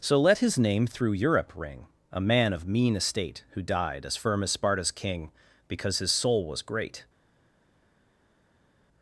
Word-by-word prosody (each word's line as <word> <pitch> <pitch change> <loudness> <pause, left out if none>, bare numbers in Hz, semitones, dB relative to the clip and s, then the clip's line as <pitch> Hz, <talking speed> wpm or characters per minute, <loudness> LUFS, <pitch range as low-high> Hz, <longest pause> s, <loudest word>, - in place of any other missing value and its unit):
So, 140 0 +4
let 195 +8 +6
his 240 -5 +2
name 110 0 +3
through 120 -1 -2
Europe 140 - +1
ring 75 -6 -12 0.3
A 90 - -5
man 110 +2 +3
of 85 -1 -7
mean 115 +3 +2
estate 95 - -2
Who 95 - -8
died, 85 -6 -3
as - - -2
firm 105 -3 -1
as 95 - -1
Sparta's 95 -6 +1
king, 90 -7 -7 0.4
Because - - -2
his - - -1
soul - - +3
was - - -6
great. - - -7
100 Hz, 160 wpm, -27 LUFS, 90-120 Hz, 0.4 s, let